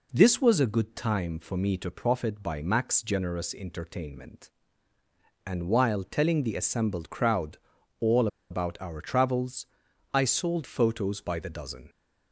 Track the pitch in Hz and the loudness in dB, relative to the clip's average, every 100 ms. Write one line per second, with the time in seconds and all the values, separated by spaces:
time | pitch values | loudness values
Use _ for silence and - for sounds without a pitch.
0 | _ 123 233 - 254 185 127 113 113 - | _ 6 6 8 4 6 4 2 -2 -4
1 | 117 104 85 82 - 92 98 92 90 - | 0 0 0 -6 -4 0 0 0 -4 -4
2 | 120 123 113 104 95 76 80 113 - - | -2 0 -2 -4 -6 -4 0 0 0 -4
3 | - 98 90 87 85 - 92 87 82 - | -2 -2 0 -4 -6 -8 -8 -8 -8 -8
4 | 76 67 65 - - _ _ _ _ _ | -8 -10 -16 -18 -20 _ _ _ _ _
5 | _ _ _ _ - 90 87 113 123 104 | _ _ _ _ -6 -4 2 2 4 0
6 | 95 - 160 160 120 90 - 117 110 87 | -2 0 2 2 0 -2 -2 0 0 -2
7 | 80 - 120 104 78 - _ _ _ _ | -6 -2 2 2 -2 -10 _ _ _ _
8 | 113 120 110 _ _ 90 87 - 92 80 | 2 4 2 _ _ -4 -4 -4 -8 -8
9 | - 127 131 127 127 - - _ _ _ | -2 0 2 0 -4 -8 -16 _ _ _
10 | _ 135 131 - 170 170 - - 117 - | _ 0 0 0 -2 -2 -4 2 2 2
11 | 101 101 - 85 85 80 71 65 - _ | -4 -4 -4 -4 -6 -8 -10 -12 -16 _
12 | _ _ _ | _ _ _